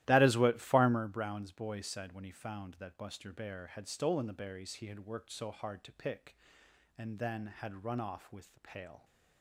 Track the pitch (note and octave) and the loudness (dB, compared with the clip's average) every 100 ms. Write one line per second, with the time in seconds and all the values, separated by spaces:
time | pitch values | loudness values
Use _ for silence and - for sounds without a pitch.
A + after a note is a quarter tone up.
0 | - C3 C3+ A2+ A#2+ A#2 - C3 B2 A#2 | 8 10 10 8 4 4 4 8 8 6
1 | A2 G#2+ G#2 G#2 G2+ - A2 G#2 F#2+ - | 0 -4 -4 -4 -8 -8 -6 -4 -6 -8
2 | F#2+ F#2 F#2+ - A2+ G#2 F#2+ F2 F#2+ - | -10 -10 -12 -10 -10 -8 -10 -10 -12 -10
3 | G#2 - G2+ F2+ G#2+ F#2+ F2 - G2+ - | -12 -10 -12 -10 -8 -8 -10 -12 -10 0
4 | D3+ E3+ A#2 G2 G2 F#2+ F#2+ - G#2+ G#2 | 2 2 -2 -6 -8 -8 -10 -10 -10 -10
5 | G2+ A2+ - - G#2+ - A2 G2+ - - | -8 -10 -8 -8 -8 -6 -8 -8 -16 -8
6 | C#3+ A#2 - _ _ - - _ _ - | -6 -6 -14 _ _ -20 -20 _ _ -12
7 | A2+ G#2+ A#2 A2+ G#2+ G2+ A2+ G2 A2 B2 | -10 -2 -2 -2 -8 -8 -10 -6 -4 -2
8 | G#2+ F2+ - G2+ - _ - G2 F2+ - | -4 -8 -12 -18 -18 _ -14 -12 -12 -16
9 | _ _ _ _ | _ _ _ _